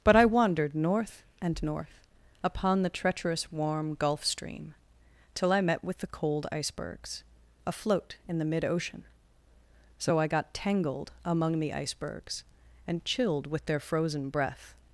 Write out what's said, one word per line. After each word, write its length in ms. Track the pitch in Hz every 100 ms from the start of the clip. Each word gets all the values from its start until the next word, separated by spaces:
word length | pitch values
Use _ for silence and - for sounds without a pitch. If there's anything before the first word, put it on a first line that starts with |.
But 120 | -
I 100 | 214
wandered 480 | 233 233 220 160 151
north 480 | 156 165 208 214 - - _
and 200 | 175 160
north, 400 | 151 151 156 - _ _ - _
upon 380 | 185 - 190 190
the 80 | 185
treacherous 600 | - 185 - 175 165 -
warm 420 | 156 151 156 156
gulf 320 | 147 147 147
stream, 480 | - - - - 156 - _ _ _ - -
till 180 | - 180
I 80 | 196
met 220 | 175 165
with 160 | - 185
the 80 | -
cold 400 | - 156 147 147
icebergs, 720 | 156 147 - - - - - - - _ _ -
afloat 500 | - 214 190 - - -
in 120 | 165
the 60 |
mid 200 | 156 165
ocean. 380 | 175 170 - - - - _ _ _ - _ - - -
So 180 | - 165
I 100 | 156
got 260 | 160 -
tangled 580 | - 202 202 156 135 - - 175
among 340 | 165 160 160
the 140 | 151
icebergs, 680 | 143 143 - 147 - - - - - - - -
and 160 | 175
chilled 420 | - - 233 147 143
with 200 | 156 -
their 140 | 147
frozen 500 | - 160 160 147 135
breath. 440 | 147 135 - - - -